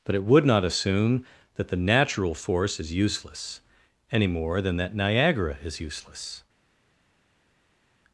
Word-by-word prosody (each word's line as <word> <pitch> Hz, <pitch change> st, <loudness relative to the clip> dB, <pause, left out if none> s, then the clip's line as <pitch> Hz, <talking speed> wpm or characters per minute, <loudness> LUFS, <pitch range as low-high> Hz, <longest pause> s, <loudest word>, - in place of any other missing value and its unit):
But 105 Hz, -, -2 dB
it 100 Hz, -, -1 dB
would 145 Hz, +9 st, +7 dB
not 105 Hz, -8 st, +4 dB
assume 105 Hz, +8 st, +1 dB, 0.3 s
that -, -, -5 dB
the -, -, -4 dB
natural 100 Hz, -, +2 dB
force 90 Hz, +5 st, -2 dB
is 80 Hz, +1 st, -8 dB
useless, 100 Hz, +3 st, -3 dB, 0.5 s
any 105 Hz, -3 st, +2 dB
more 85 Hz, +2 st, -2 dB
than 95 Hz, -3 st, -2 dB
that 90 Hz, +4 st, -4 dB
Niagara 100 Hz, -, +2 dB
is -, -, -8 dB
useless. -, -, -11 dB
100 Hz, 135 wpm, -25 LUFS, 90-110 Hz, 0.5 s, would